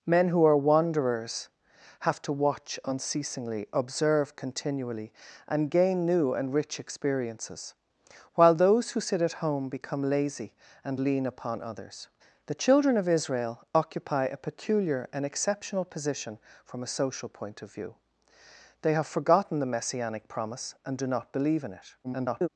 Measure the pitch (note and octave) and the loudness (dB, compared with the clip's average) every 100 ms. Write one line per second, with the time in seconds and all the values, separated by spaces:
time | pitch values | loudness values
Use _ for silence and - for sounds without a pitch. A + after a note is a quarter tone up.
0 | - F3 F#3 E3+ D#3 D3 C#3+ D3+ E3+ D#3 | 4 4 6 6 6 6 6 4 4 0
1 | B2+ A#2 A2+ - - _ _ _ - - | 0 -2 -4 -10 -12 _ _ _ -20 -4
2 | E3+ D#3+ - C#3+ C#3+ C3+ - - - C3 | -2 -2 -4 0 0 0 -10 -8 -4 -4
3 | - D3+ C#3 - A#2 A2 G2+ D3 B2 - | -4 -6 -6 -8 -6 -6 -2 -4 -4 -2
4 | D3+ D3+ C#3 - C3 - D3+ C#3 B2 A2 | 2 2 0 -6 -8 -6 -4 -4 -4 -6
5 | A2 _ - - - D3+ D3 F3 F#3 F#3 | -10 _ -20 -20 -4 -2 2 4 4 2
6 | E3+ F3+ C#3 B2 C3+ C#3+ C#3+ - - - | 2 4 2 0 0 0 -2 -10 -12 -4
7 | C#3+ C3+ A#2+ A2 - - - _ _ _ | -2 -2 -4 -8 -12 -12 -14 _ _ _
8 | _ - - - E3+ D#3+ F#3 A3+ A#3+ A3+ | _ -20 -8 6 6 8 6 6 2 -4
9 | - F#3 E3 - D#3+ C#3+ C3+ C3 - C#3+ | -2 0 0 0 -2 -2 -4 -8 -6 -2
10 | C#3 C#3+ C#3+ - G#2 _ - - C#3 C3 | 0 0 0 -4 -12 _ -20 -12 -6 -2
11 | C3+ C3+ C3 - B2 A2+ A2+ G#2+ F#2+ - | 0 0 -2 -4 -6 -6 -6 -10 -12 -16
12 | - _ _ _ - D3 - C#4 C#4 A#3 | -20 _ _ _ -10 -2 4 6 6 2
13 | F3 E3 - B2+ A#2 A#2+ - D#3+ D3+ E3 | 2 2 2 -2 -2 -6 0 0 2 -8
14 | - C#3+ C3 - - - - G#3+ F3+ C3 | -2 -2 -2 -4 -10 -10 0 0 2 -2
15 | - C#3+ C#3+ - - G3+ - G3 F3+ D#3+ | -4 -6 -6 -2 -2 -4 -4 -6 -6 -6
16 | C#3+ C3 - G#2+ - - - B2 B2 - | -4 -4 -8 -12 -18 -20 -14 -10 -8 -2
17 | C3+ - A#2 - G#2 - G#2 - F#2+ A2+ | -2 -4 -12 -10 -12 -10 -14 -10 -10 -12
18 | _ _ _ _ - - - _ D#3 D#3 | _ _ _ _ -20 -20 -20 _ 0 0
19 | D3 E3 D3 F3 G3 D3+ B2+ A#2+ - B2+ | -2 -2 4 4 4 -4 -2 -4 -4 -6
20 | A#2 A2 _ - A2 A#2+ - - - C3 | -6 -6 _ -8 -6 -8 -12 -12 -10 -6
21 | C3 B2 - C3+ D3 D#3+ B2+ F2+ - _ | -2 -4 -4 -2 0 0 -4 -12 -20 _
22 | B2+ B2+ B2+ A#2 E3+ | -8 -4 -4 -2 -2